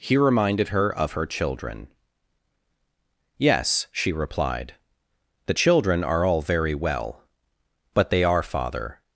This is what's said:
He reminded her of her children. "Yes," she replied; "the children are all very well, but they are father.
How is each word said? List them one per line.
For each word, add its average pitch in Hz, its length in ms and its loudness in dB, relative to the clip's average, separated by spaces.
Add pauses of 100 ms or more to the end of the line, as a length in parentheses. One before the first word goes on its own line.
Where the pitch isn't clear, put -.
He 131 140 2
reminded 107 520 4
her 101 220 0
of 78 200 -2
her 80 160 -4
children. 60 600 -6 (1500)
"Yes," 123 540 2
she - 200 -2
replied; 69 640 -4 (720)
"the 95 80 -4
children 101 500 2
are 82 220 0
all 85 160 2
very 80 320 0
well, 71 500 -4 (680)
but 101 160 2
they 90 140 2
are 87 180 2
father. 60 580 -6 (160)